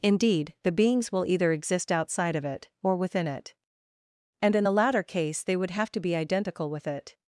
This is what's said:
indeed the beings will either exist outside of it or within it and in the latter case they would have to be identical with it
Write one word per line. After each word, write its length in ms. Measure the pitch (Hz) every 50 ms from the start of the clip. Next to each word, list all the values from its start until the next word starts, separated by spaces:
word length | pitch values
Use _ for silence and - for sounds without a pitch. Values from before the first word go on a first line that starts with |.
| -
indeed 520 | 202 202 185 233 226 196 156 147 - - _ -
the 80 | 185
beings 400 | 170 190 214 233 254 247 226 -
will 160 | - 190 180
either 240 | - 185 175 185 165
exist 400 | 160 156 - - 185 175 - -
outside 440 | 180 165 160 - - - 175 170 160
of 100 | 151 139
it 240 | 143 135 - - _ _ _
or 140 | - 190 190
within 320 | 175 185 180 - 190 170
it 260 | 151 139 - _ - _ _ _ _ _ _ _ _ _ _ _ _ _ _ _ _ _ _
and 140 | - 208 208
in 100 | 214
the 100 | 208 196
latter 300 | 196 208 220 262 254 214
case 400 | 175 - - 185 160 151 156 -
they 160 | - - 185
would 140 | 180 190 180
have 220 | 180 214 214 -
to 80 | - 220
be 160 | 170 180 170
identical 520 | 165 160 151 185 190 208 185 - - 160
with 200 | 147 151 151 -
it 280 | 151 143 139 - - _ _ _ _